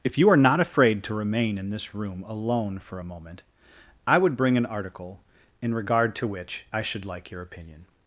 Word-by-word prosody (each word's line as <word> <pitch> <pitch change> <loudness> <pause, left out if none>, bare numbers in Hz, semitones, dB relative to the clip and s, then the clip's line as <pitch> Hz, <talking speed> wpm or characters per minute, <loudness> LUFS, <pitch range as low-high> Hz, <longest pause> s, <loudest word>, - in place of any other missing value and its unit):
If 130 - -3
you 190 +8 +7
are - - +8
not 135 +4 +6
afraid 130 - +3
to 110 - -6
remain 105 0 -2
in 95 +1 -8
this 105 0 -7
room 100 -3 -8
alone 110 -2 -4
for 95 -1 -13
a 90 - -11
moment, 85 0 -15 0.6
I - - +7
would 180 -7 +2
bring 130 -1 +3
an 120 - +1
article 95 -4 -10 0.4
in 115 -1 -3
regard 115 0 +1
to 120 - -3
which 90 -4 -9
I 110 0 -3
should 110 -3 -5
like 90 -2 -12
your 90 -1 -11
opinion." 85 -1 -18
105 Hz, 210 wpm, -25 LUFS, 95-120 Hz, 0.6 s, are